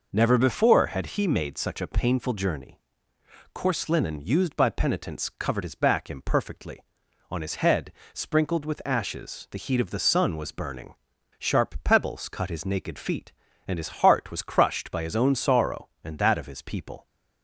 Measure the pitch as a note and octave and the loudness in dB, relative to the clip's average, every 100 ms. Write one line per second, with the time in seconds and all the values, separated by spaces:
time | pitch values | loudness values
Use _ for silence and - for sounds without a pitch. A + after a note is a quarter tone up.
0 | _ G#2 A2+ B2 B2+ - A#3+ F#3 C#2+ F#2 | _ 2 4 6 4 4 6 6 4 -2
1 | E2 - G3+ G#2 D2 - G2 - - - | -4 -2 2 2 0 -4 -6 -6 -2 0
2 | A#2+ B2+ - G#2 F#2+ D2+ A#1 - _ _ | 2 2 0 0 0 -2 -8 -20 _ _
3 | _ _ _ - - - F#3 F3 - E3 | _ _ _ -20 -16 -2 -2 -2 0 0
4 | F2+ D2+ D2+ D3+ F3+ - B2 - D3+ F#2+ | 0 -4 0 0 0 2 0 2 0 0
5 | - - - _ - G#2+ E2+ - C#3 F2+ | -4 -8 -8 _ -4 -2 -4 0 0 0
6 | - C#2 - C#3 - E2 E2+ - _ _ | -4 -6 0 0 0 -12 -12 -14 _ _
7 | _ _ _ F2+ D#3 - E3+ G#2 C#2+ _ | _ _ _ -6 -6 0 2 2 -2 _
8 | - - - D#3 D#3 E3+ D3 D3+ - B2 | -18 -14 0 0 2 -2 -2 -6 -2 -2
9 | G#2+ B1+ G#1+ - - G2+ - B2+ G2+ G2+ | -2 -10 -10 -14 -10 -10 0 0 0 0
10 | - F3+ D3+ D#2 D2+ - D2+ B1+ A1 - | 0 2 2 0 -6 -6 -6 -8 -12 -18
11 | _ _ _ _ - C3+ A#2 - - G#3+ | _ _ _ _ 0 0 0 -2 2 4
12 | G2 A#1 - - F2+ E2 F#2+ G2 - D2+ | 2 -8 -12 -6 -4 -2 -2 -2 -4 -8
13 | - - - _ _ _ - F2 D#2+ - | -4 -4 -6 _ _ _ -6 -4 -4 4
14 | - - - D#2+ - - C#3+ - - E2+ | 6 6 0 -10 -2 2 2 0 -6 -6
15 | E2 G#2 C3+ C3 - B2+ C#2+ G#1+ - _ | -2 0 2 2 2 2 2 -4 -12 _
16 | E2+ D#2 G#2 F#2+ C#2 C2+ - G2 C2+ A#1+ | -10 0 2 2 -4 -12 -8 -8 -8 -14
17 | _ _ _ _ | _ _ _ _